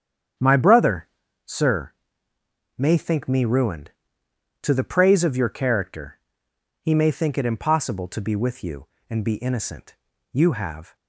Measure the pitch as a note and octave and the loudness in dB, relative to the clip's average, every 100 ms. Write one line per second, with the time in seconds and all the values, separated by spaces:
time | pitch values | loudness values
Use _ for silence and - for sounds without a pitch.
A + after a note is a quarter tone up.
0 | _ _ _ _ C3 C3+ D#3+ A#3 D3+ F2 | _ _ _ _ 2 4 6 6 4 -2
1 | - _ _ _ - - D3 F#2+ C2+ _ | -10 _ _ _ -16 -2 0 0 -4 _
2 | _ _ _ _ _ _ _ - C#3+ E3+ | _ _ _ _ _ _ _ -4 0 0
3 | - D#3+ - C3 A#2 B2+ A#2+ D#2+ C#2+ _ | 0 -4 0 0 2 0 0 -4 -12 _
4 | _ _ _ _ _ _ - C3 - - | _ _ _ _ _ _ -2 -2 0 2
5 | F#3+ G3 D#3+ B2+ A#2+ - C3 A2 F#2 D#2+ | 4 4 2 0 -2 -2 -2 0 -2 -10
6 | C#2+ - _ _ _ _ _ _ - D#3 | -14 -16 _ _ _ _ _ _ -2 2
7 | D#3 - D#3 C#3+ A#2+ A2+ - D#3 - G2 | 2 0 -4 -2 -4 -4 -2 -2 -2 -6
8 | F2+ - G2+ G#2 B2 - F2 C#2+ - _ | -6 -6 -4 -2 -2 -4 -8 -10 -14 _
9 | _ A2+ G#2+ A2 B2+ B2 - C#2 - _ | _ -4 -2 -2 -4 -4 -6 -10 -16 _
10 | _ _ _ C3 E3+ G#2+ F#2 D#2 E2+ _ | _ _ _ 0 0 0 -6 -8 -16 _